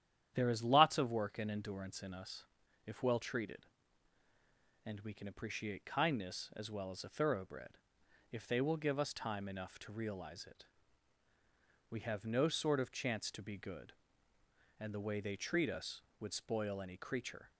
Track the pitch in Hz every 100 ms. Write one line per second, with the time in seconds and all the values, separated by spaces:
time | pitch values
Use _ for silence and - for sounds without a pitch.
0 | _ _ _ - 123 113 117 139 156 -
1 | 123 117 104 - 107 104 104 98 95 -
2 | 95 92 95 - - _ _ _ - 107
3 | 127 120 - 123 104 - - _ _ _
4 | _ _ _ _ _ _ _ _ 110 104
5 | 107 101 101 - 110 - 107 95 - -
6 | 165 127 90 - - - 107 104 95 92
7 | 104 - 151 107 95 67 - - _ _
8 | _ - _ 110 - 120 139 160 147 139
9 | 147 - 113 101 98 95 92 - - 107
10 | 110 95 80 87 - - - _ _ _
11 | _ _ _ _ _ _ _ _ _ 110
12 | 117 107 110 120 156 - 156 139 127 -
13 | 131 110 - - 107 98 101 82 57 -
14 | _ _ _ _ _ _ _ _ 110 104
15 | 104 104 101 101 - 170 139 92 - -
16 | _ _ 104 - - 113 104 98 95 90
17 | - 131 - - -